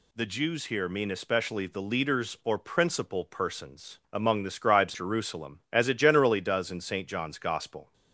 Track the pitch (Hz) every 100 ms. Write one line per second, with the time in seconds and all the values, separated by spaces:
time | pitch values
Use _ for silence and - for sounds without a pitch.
0 | _ 113 113 98 156 160 - 110 90 98
1 | 101 92 - 117 - 110 92 101 98 123
2 | 139 131 110 - 113 107 - - 170 -
3 | - 95 85 - 90 - 69 69 - -
4 | _ 104 110 107 95 - 113 104 92 -
5 | 90 110 107 85 73 73 _ 117 120 120
6 | 147 151 131 104 92 95 90 90 - 95
7 | 92 92 80 - 87 78 - 78 78 _
8 | _